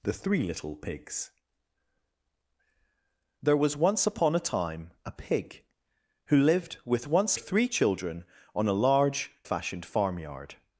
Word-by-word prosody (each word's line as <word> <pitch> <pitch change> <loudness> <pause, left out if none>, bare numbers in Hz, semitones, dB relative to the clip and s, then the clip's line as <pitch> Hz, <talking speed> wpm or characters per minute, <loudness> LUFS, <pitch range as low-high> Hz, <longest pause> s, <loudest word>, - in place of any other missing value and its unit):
THE - - -1
THREE 195 0 -1
LITTLE 75 -4 -6
PIGS - - -7 2.1
There 145 0 +5
was 145 0 +2
once 190 +7 +3
upon 170 -7 +2
a 170 - +3
time 85 - -4
a - - -9
pig - - -5 0.6
who 145 - +5
lived 165 +4 +3
with 120 0 0
once 185 +6 +3
three 220 +6 +1
children 90 - -1 0.3
on 105 0 +1
a 100 +3 +1
large, 140 +1 +3
fashioned 90 -2 -5
farmyard. 80 -9 -4
140 Hz, 130 wpm, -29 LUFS, -, 2.1 s, There